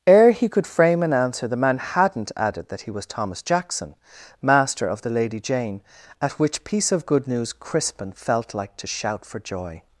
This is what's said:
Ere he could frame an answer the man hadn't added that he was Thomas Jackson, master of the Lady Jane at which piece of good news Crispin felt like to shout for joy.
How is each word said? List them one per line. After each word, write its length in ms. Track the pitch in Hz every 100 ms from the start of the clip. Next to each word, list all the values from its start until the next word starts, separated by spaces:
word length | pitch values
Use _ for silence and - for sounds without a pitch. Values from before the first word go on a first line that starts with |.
| -
Ere 240 | 202 233
he 180 | 233 226
could 160 | 208
frame 380 | - - 165 175
an 100 | 165
answer 340 | 135 127 - 117
the 80 |
man 220 | 123 131 131
hadn't 540 | - 180 196 120 104
added 340 | - 107 87 -
that 120 | 98
he 100 | -
was 140 | 104
Thomas 380 | - - 104 87
Jackson, 520 | - 175 175 - 78 - _ - - _
master 460 | 131 139 135 - 98
of 160 | 104
the 80 | 120
Lady 280 | 117 117 113
Jane 420 | - 127 113 98 _ - - -
at 200 | 143 -
which 240 | 151 -
piece 280 | - 214 -
of 140 | 185
good 220 | - 143 131
news 260 | 123 117
Crispin 580 | - - 165 - - 95
felt 440 | - - 117 113
like 200 | 107 98 -
to 100 | -
shout 380 | - 110 104
for 140 | - 110
joy. 440 | - 95 90 80 _ _